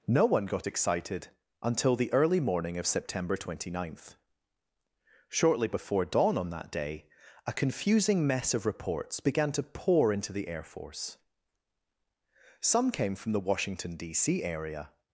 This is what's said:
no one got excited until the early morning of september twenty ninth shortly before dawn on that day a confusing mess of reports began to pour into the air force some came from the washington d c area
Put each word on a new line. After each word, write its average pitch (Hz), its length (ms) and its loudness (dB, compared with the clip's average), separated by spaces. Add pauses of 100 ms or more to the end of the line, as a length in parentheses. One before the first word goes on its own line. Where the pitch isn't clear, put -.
no 139 180 6
one 143 200 4
got 98 220 -2
excited 90 600 -2 (340)
until 120 340 2
the 120 180 0
early 160 260 4
morning 87 380 0
of 87 80 -4
september 92 500 -2
twenty 87 400 -8
ninth 87 400 -8 (1120)
shortly 139 400 2
before 95 380 0
dawn 151 320 2
on 90 120 -2
that 82 220 -8
day 78 360 -6 (380)
a 117 80 -4
confusing 190 720 2
mess 131 280 0
of 107 120 -2
reports - 540 -4
began 147 320 0
to 139 120 -2
pour 139 500 4
into 101 180 -2
the 98 160 -4
air 80 160 -6
force - 540 -12 (1400)
some 247 300 2
came 98 240 0
from 110 180 -2
the 104 60 2
washington 92 560 -2
d 82 180 -8
c 170 300 0
area 78 480 -6 (220)